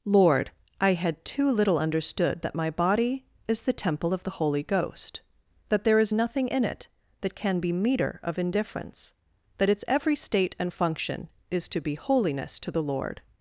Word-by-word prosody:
Lord! 195 -8 +6 0.3
I 195 0 +5
had 165 -3 -2
too 280 0 +1
little 210 -7 +4
understood 160 +3 0
that 165 - -4
my 160 -1 -1
body 220 - +1 0.2
is 225 0 0
the 255 - +2
temple 170 -1 -1
of 185 - -4
the 190 - -3
Holy 150 -5 0
Ghost, 195 - -2 0.5
that 210 -1 +1
there 220 -1 +6
is 220 -1 +3
nothing 235 +4 +1
in 260 -1 +1
it - - -5 0.3
that 195 -1 -3
can 190 -4 -1
be 175 0 -1
meter 235 +9 +1
of 170 0 -4
indifference, 180 +4 -3 0.4
that 195 - +3
its 205 0 +2
every 290 +3 +3
state 195 -9 0
and 180 -1 -2
function 170 0 -2 0.2
is 180 -1 -1
to 170 - -2
be 150 0 -3
holiness 170 - 0
to - - -5
the 165 - 0
Lord. 140 -2 -4
185 Hz, 185 wpm, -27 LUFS, 165-220 Hz, 0.5 s, Lord